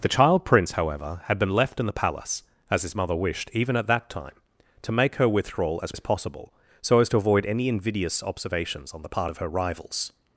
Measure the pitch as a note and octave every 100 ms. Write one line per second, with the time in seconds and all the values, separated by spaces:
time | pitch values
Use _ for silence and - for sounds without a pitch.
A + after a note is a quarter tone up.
0 | - - C#3+ F3+ - A#2 F2 - D#2+ D2
1 | D2 F2 - G#2 G2 G2+ C3 - A2 -
2 | F2+ D2 - - _ _ _ F#2+ F2 G2+
3 | F2+ E2+ F#2 - - A2+ B2 A#2+ A2 A#2+
4 | - - C2+ _ _ _ _ _ - A2+
5 | C#3 - B2 G#2 - - E2 E2+ E2 -
6 | - G#2 - C#2+ - _ _ _ - A#2+
7 | A#2 A2+ G2+ G2+ G2+ A2 B2+ A2 G2+ G#2
8 | E2+ - F#2+ - G2 F2 E2 D2 C2 -
9 | D#2+ - F2 F#2 F2 F2 F2+ E2 - -
10 | - _ _